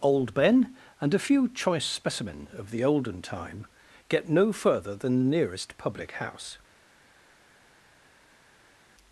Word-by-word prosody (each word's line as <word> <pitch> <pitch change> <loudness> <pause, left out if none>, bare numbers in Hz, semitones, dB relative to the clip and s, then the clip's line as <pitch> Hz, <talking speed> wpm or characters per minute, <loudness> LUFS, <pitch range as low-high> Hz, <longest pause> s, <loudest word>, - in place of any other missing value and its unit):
Old 140 -4 +2
Ben 245 - +5 0.2
and 145 -2 0
a 200 - +5
few 275 +1 +4
choice 185 - -1
specimen 75 0 -4
of 100 - -14
the 115 +1 -3
olden 130 -9 +1
time - - -11 0.4
get - - +1
no 185 +7 +4
further 100 - 0
than 125 +5 0
the 130 +5 +3
nearest 95 - -3
public - - -7
house. - - -9
140 Hz, 125 wpm, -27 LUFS, 115-190 Hz, 0.4 s, Ben